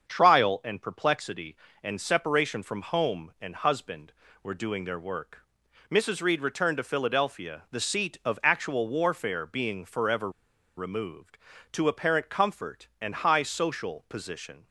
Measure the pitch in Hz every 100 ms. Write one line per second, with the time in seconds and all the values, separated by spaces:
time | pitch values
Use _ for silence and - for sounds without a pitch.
0 | - - 175 151 104 98 120 101 - 92
1 | 151 147 - 92 80 - - _ 104 101
2 | - 170 160 147 151 113 - 104 - 170
3 | 156 92 80 _ 95 87 147 143 - 82
4 | 76 _ - - 98 92 110 101 90 87
5 | 90 87 - - _ _ _ - _ 190
6 | 220 170 175 165 139 - 175 143 123 139
7 | 123 131 139 - 85 80 - 120 - 202
8 | 190 - 120 107 147 175 - 131 113 147
9 | 170 165 107 87 80 135 117 98 87 -
10 | 107 113 101 - _ _ _ - 92 107
11 | 95 76 - - - - - - 151 -
12 | 165 160 - - 202 - 85 - - _
13 | 107 98 175 156 139 - 165 - 98 76
14 | _ 107 92 80 - 71 92